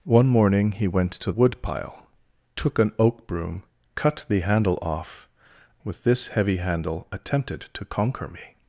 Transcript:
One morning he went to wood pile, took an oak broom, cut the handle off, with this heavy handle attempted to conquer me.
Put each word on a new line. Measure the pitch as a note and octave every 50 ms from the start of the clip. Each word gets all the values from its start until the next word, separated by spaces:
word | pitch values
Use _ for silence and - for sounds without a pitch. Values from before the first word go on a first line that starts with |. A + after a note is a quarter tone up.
| _
One | E3+ A#2 A#2 B2+
morning | C3+ B2 A2+ G#2+ G2 G2 G2+ G2+ G#2+
he | G2 - G#2+
went | F#2 F2+ F#2 F2+ F2+
to | - - - -
wood | E2+ A2 B2 B2 B2 -
pile, | - - D2 - - - - - - _ _ _ _ _ _ _ _ _ _
took | - - C#3+ -
an | - A2 G#2 - -
oak | A2+ A#2 A2+ - _ -
broom, | F2+ E2+ E2+ E2+ E2+ F#2+ - _ _ _ _ _ _
cut | - - D3+ D3+ - -
the | - G#2 F#2+
handle | E2+ G2 G#2 A2 G#2+ F#2+ F2 -
off, | - E2+ D#2 D#2 D#2+ - - - - _ _ _ _ _ _ _ _ _ _ _ _
with | G#2 F2+ -
this | - A#2+ B2 - - -
heavy | - A2+ G2 G2+ F#2+
handle | F2+ F2 F#2 E2+ E2 D#2+ E2 D#2+ E2+ - _
attempted | - F#2+ _ - - C#3+ C3+ - - - - - _
to | - -
conquer | _ - - G#2 B2 C3+ - F2 -
me. | - - - - _ _ _